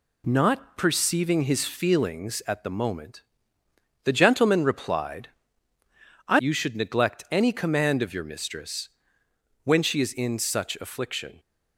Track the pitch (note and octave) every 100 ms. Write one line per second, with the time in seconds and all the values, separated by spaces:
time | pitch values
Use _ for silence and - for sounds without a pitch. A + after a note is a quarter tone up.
0 | _ _ A#2+ C3 F3+ - - - F3+ C#3
1 | - E3+ E3+ E3+ C#3 C3+ - - F3 F3
2 | G2+ D#2+ G#2 - - G#2 G2 F#2+ A#2+ E2+
3 | D2+ - _ _ _ _ _ _ _ _
4 | - C3 F#3+ B3+ G#3+ F#3+ C#3 - - E2
5 | D2 C#2+ - _ _ _ _ _ _ _
6 | - _ - G#3 C3+ D3+ C#3+ A2 G#2 A#2+
7 | A#2 - - E3+ B3 A3+ E3+ D3+ D3+ C#3
8 | G#2+ F2+ D#2 D2 - D#2+ - - - _
9 | _ _ _ _ _ _ C3 D#3+ D#3+ D3+
10 | B2+ - B2 A#2 - A2+ F#2 - F#2 -
11 | B2+ - C#2 D2+ _ _ _